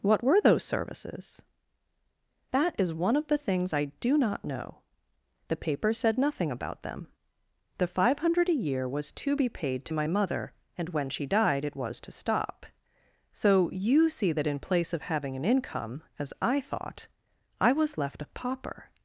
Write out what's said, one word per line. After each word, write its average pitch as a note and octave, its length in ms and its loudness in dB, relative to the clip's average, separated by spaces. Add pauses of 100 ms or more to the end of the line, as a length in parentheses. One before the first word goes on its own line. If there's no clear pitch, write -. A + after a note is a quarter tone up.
"What G#3 220 2
were E4 180 6
those G3+ 220 6
services?" - 800 -6 (1040)
"That D4+ 300 2
is F3 140 0
one F3+ 220 2
of D4+ 120 0
the D4 100 2
things F3+ 340 0
I D3 140 0
do A#3+ 320 0
not A#3 260 0
know. C3+ 380 -6 (680)
The D#3+ 80 0
paper E3 380 -2
said A3+ 240 2
nothing B3+ 340 0
about - 300 -6
them. - 260 -8 (680)
The F3 100 2
five G#3+ 320 0
hundred E4+ 300 2
a D4 140 0
year C3 260 0
was D3 220 -2
to - 240 -2
be C4 160 0
paid C3 360 -4
to - 80 -4
my D3+ 160 0
mother E3 480 -2 (240)
and F3 120 -4
when D3 180 -2
she C#3 180 -4
died D#3 380 2
it D3 120 -4
was B2+ 260 -4
to - 100 -12
stop. - 540 -4 (680)
So F#3+ 400 4
you C4 380 4
see F3+ 240 0
that C#3+ 120 0
in C#3+ 140 0
place F3 320 0
of D#3+ 100 -4
having C#3 340 -2
an C3+ 100 -4
income D#3 580 -2 (140)
as C#3 240 -6
I C4 180 2
thought - 480 -8 (500)
I G#3+ 140 4
was D4+ 240 0
left C#3 240 -4
a D3 60 -8
pauper. - 640 -8 (140)